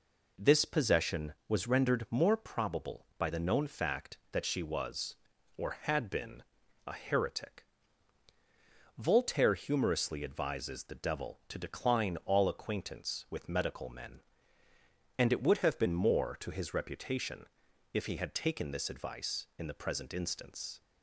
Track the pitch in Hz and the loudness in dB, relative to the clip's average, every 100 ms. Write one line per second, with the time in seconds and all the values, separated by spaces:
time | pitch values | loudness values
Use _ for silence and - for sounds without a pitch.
0 | _ _ _ - 104 151 - 165 117 85 | _ _ _ 4 6 6 6 0 6 4
1 | - 82 76 - _ 107 120 127 127 123 | 4 -2 -4 -8 _ 0 4 4 4 2
2 | 117 120 175 220 - - 107 80 - - | 0 2 4 2 -2 -2 -2 -2 -6 -8
3 | _ _ 78 82 85 120 147 - 78 67 | _ _ -2 0 2 2 0 -2 -2 -2
4 | - - _ 92 - 95 78 76 64 60 | -8 -20 _ -4 -2 -4 -2 -2 -2 -6
5 | - - _ _ _ - 80 - - 151 | -10 -12 _ _ _ -6 -6 -4 -2 -2
6 | 107 73 58 58 - _ _ _ - - | -2 -6 -6 -14 -20 _ _ _ -12 -12
7 | - 139 90 - - - _ _ _ _ | -2 0 0 -6 -12 -18 _ _ _ _
8 | _ _ - _ _ _ _ - - - | _ _ -20 _ _ _ _ -20 -20 -4
9 | 113 220 247 - 120 95 - 139 110 82 | 4 4 4 4 4 4 0 2 2 2
10 | - 76 71 69 71 71 71 65 - - | -2 -4 -6 -4 -4 -4 -6 -10 -10 -6
11 | 82 73 60 - _ 92 104 - 123 120 | -2 -2 -4 -10 _ -10 -8 -2 2 2
12 | 104 85 - 98 95 - - 104 - 57 | 2 -2 2 4 4 2 -4 -4 -4 -10
13 | - - - - - 175 - - 64 120 | -8 -8 -8 -10 -2 -2 -2 -4 -10 -10
14 | 58 - _ _ _ _ _ _ _ _ | -14 -16 _ _ _ _ _ _ _ _
15 | _ - 120 110 139 202 170 - 92 85 | _ 2 2 4 4 4 4 2 2 4
16 | 107 85 62 65 - 90 85 82 71 71 | 4 4 0 -4 -8 -6 -4 -4 -4 -10
17 | - 131 - - - _ _ _ _ 107 | -4 -4 -4 -8 -14 _ _ _ _ -4
18 | - 80 85 - 160 160 76 69 - - | -4 -4 -4 -2 -2 -2 -4 -4 -6 -6
19 | 71 - - - - - 78 - - 73 | -8 -8 -8 -8 -10 -8 -8 -4 -4 -4
20 | - 90 87 - - - - - _ _ | -6 -4 -4 -6 -10 -12 -12 -14 _ _